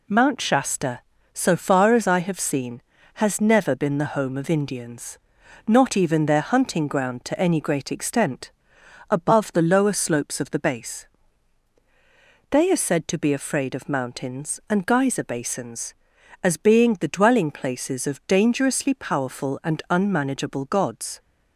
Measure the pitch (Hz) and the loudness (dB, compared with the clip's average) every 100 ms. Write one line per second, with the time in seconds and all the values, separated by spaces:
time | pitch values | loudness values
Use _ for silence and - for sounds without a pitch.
0 | _ 208 269 226 - 143 - - 139 120 | _ 2 2 0 -2 -2 -2 -6 -6 -6
1 | _ _ _ - - 165 - 185 208 240 | _ _ _ -4 0 0 4 4 6 4
2 | 202 180 175 185 - 139 123 120 _ _ | 2 0 -2 -6 -4 -4 -4 -12 _ _
3 | _ - 214 - 214 220 185 127 147 143 | _ -2 -2 0 4 4 4 0 0 -2
4 | 143 147 131 131 139 160 139 127 120 117 | -2 -4 -4 -4 -2 0 -2 -8 -12 -16
5 | - - _ _ - - - 233 254 202 | -16 -18 _ _ -20 -10 4 4 6 2
6 | 170 156 151 151 - 254 262 170 147 143 | 2 2 4 2 2 0 0 -2 -2 -2
7 | 127 123 - - 180 160 - 143 - - | -4 -8 -8 -2 0 0 0 -4 -4 -8
8 | - 240 185 123 - _ _ _ - - | -4 0 -2 -4 -14 _ _ _ -20 -20
9 | - 202 - 220 - 175 165 196 202 190 | -2 -2 4 2 4 0 4 4 2 0
10 | - 156 143 - 139 151 160 120 - - | 0 -2 -2 -8 -6 -2 -2 -4 -10 -16
11 | - _ _ _ _ _ _ _ _ _ | -18 _ _ _ _ _ _ _ _ _
12 | _ _ _ _ _ 277 359 330 - 170 | _ _ _ _ _ 2 4 2 2 -2
13 | - 165 151 139 - 156 131 131 - 139 | -2 -2 0 -2 -2 -4 -4 -6 -4 -4
14 | 123 - 131 127 147 - _ 208 175 247 | -4 -8 -8 -8 -10 -12 _ -2 2 2
15 | 269 185 131 120 117 - 120 117 - _ | 2 -2 -6 -6 -6 -10 -10 -12 -14 _
16 | _ _ _ - 190 160 214 226 240 208 | _ _ _ -4 -2 2 4 6 4 2
17 | 156 - 208 254 156 - 135 127 - 131 | -4 2 4 4 0 -4 -6 -6 -6 -6
18 | 147 139 - 190 226 233 262 - - 269 | -6 -8 0 2 2 2 0 0 -2 -4
19 | - 156 131 - 139 135 160 156 - 175 | -2 -2 -2 -4 -6 -4 -4 -4 -2 0
20 | 202 175 139 139 143 139 135 202 147 110 | 2 0 -2 -4 -6 -6 -2 0 0 -4
21 | - - _ _ _ | -12 -14 _ _ _